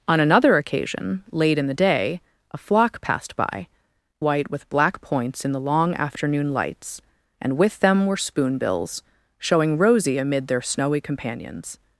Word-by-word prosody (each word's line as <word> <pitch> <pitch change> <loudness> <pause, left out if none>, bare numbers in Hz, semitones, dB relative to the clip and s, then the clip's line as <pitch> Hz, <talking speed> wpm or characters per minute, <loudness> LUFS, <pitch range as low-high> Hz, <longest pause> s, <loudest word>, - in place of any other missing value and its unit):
On 165 - +4
another 230 - +6
occasion, 190 +5 -4
late 155 -2 +2
in 140 - -1
the 135 - -2
day, 175 +2 +1 0.3
a - - -10
flock 225 +8 +2
passed - - -4
by, - - -4 0.5
white 145 -2 0
with 145 -1 -9
black 150 +5 +2
points 135 -2 -4
in 135 - -1
the 135 - -3
long 160 +5 +1
afternoon 145 0 -2
lights, 130 - -5 0.4
and 135 +1 -3
with 205 +3 +2
them 195 0 +4
were 195 0 -1
spoonbills, 130 -6 -2 0.4
showing 155 -3 +2
rosy 200 - +4
amid 135 0 -2
their 125 -1 -1
snowy 140 +4 -1
companions. 130 -6 -9
150 Hz, 155 wpm, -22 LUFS, 140-180 Hz, 0.5 s, another